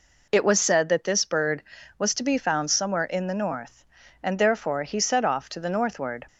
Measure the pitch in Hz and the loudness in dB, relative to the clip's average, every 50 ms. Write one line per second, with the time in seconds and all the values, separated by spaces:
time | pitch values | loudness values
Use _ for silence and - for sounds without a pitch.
0 | _ _ _ _ _ _ - 196 - 208 202 202 - - 185 160 160 160 175 165 | _ _ _ _ _ _ 2 4 4 4 2 4 4 4 4 4 4 4 2 2
1 | _ - 196 202 - _ 175 156 151 151 156 147 _ - - - - - _ _ | _ 0 0 0 0 _ 0 0 0 0 -2 -4 _ -18 -20 -20 -20 -20 _ _
2 | 202 208 - - 247 277 277 254 - 180 156 151 147 147 - - 196 196 196 170 | -2 -2 -2 -2 0 0 0 0 0 0 0 0 0 0 -2 -2 0 -2 -2 -2
3 | 165 - 165 185 185 185 185 208 214 180 139 123 120 - _ _ _ _ _ - | -2 -2 -4 -4 -4 -2 -4 -2 -2 -4 -4 -6 -10 -16 _ _ _ _ _ -20
4 | - - _ _ - 185 190 190 208 214 226 214 - 160 143 143 147 - - 214 | -20 -20 _ _ -4 -4 0 2 2 2 2 0 -2 -2 -2 -2 -4 -4 -4 -4
5 | 208 - 254 254 233 165 131 135 - - - 170 165 175 185 208 240 226 - - | 0 0 0 2 2 2 0 -2 -4 -10 -12 -8 -4 -2 0 0 -2 -2 -4 -6
6 | 139 123 120 120 - - _ | -6 -6 -6 -8 -12 -16 _